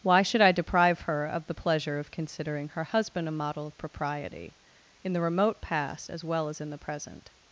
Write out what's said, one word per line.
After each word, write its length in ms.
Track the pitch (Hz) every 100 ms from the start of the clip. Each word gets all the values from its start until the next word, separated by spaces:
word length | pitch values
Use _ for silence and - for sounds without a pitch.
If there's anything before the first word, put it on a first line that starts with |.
Why 200 | 190 180
should 180 | 196 233
I 100 | 196
deprive 500 | 180 165 185 175 170
her 240 | - 147
of 200 | 147 170
the 80 | 156
pleasure 460 | 160 175 160 151 147
of 120 | 147
considering 600 | - 156 - 156 147 147
her 140 | -
husband 440 | 160 220 214 180 160
a 40 |
model 340 | 156 147 151 151
of 100 | -
propriety, 800 | 156 - 143 147 90 80 85 - _ _ _ _
in 100 | 190
the 80 | 175
remote 400 | 170 175 208 202
past 520 | - 160 139 151 -
as 140 | 165
well 240 | 165 165 151
as 140 | 156
in 80 | 151
the 80 | 147
present? 540 | - 147 - - - _ _